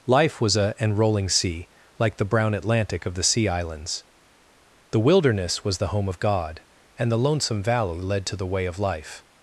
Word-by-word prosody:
Life 140 +4 +4
was 110 -2 +4
a 105 +1 +1
"and 110 -2 0
rolling 105 -3 +2
sea" 90 -1 +1 0.3
like 110 -5 0
the 110 - -1
brown 110 0 +1
Atlantic 100 -3 -1
of - - -5
the 95 - -6
Sea 105 +6 +4
Islands; 85 -3 -5 0.9
the 115 - +1
"Wilderness" 125 - +3
was 100 -3 -1
the - - -3
home 100 -2 -1
of 95 -2 -6
God, 90 -7 -2 0.4
and 120 -1 -1
the 115 - +1
"lonesome 130 -5 +1
valley" 110 -6 -1
led 95 +1 -3
to 105 - -3
the 95 -1 -5
way 95 0 -2
of 90 +1 -7
life. 95 -6 -5
100 Hz, 195 wpm, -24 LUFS, 90-115 Hz, 0.9 s, Life